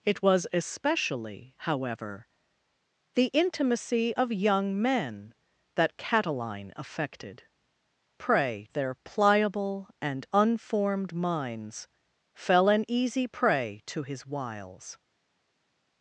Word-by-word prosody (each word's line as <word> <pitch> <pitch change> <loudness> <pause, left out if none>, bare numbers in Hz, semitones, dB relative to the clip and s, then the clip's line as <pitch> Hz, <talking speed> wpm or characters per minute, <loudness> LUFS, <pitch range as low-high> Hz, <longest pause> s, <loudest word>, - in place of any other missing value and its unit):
It 205 -2 0
was 190 -2 +5
especially,, 135 - -2
however, 115 -9 -4 0.9
the 250 0 +4
intimacy 250 - +1
of 255 -2 0
young 195 -1 +1
men 120 - -1 0.4
that 165 -2 +2
Catiline 115 - -1
affected; - - -8 0.7
prey 105 -2 +1
their 130 0 -3
pliable 205 - +2
and 135 -3 -4
unformed 200 -3 +2
minds 135 -11 -4 0.4
fell 185 +1 +4
an 210 +1 +5
easy 250 +1 0
prey 125 - +1
to 155 - -5
his 140 -1 -10
wiles. 110 - -9
180 Hz, 95 wpm, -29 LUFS, -, 0.9 s, was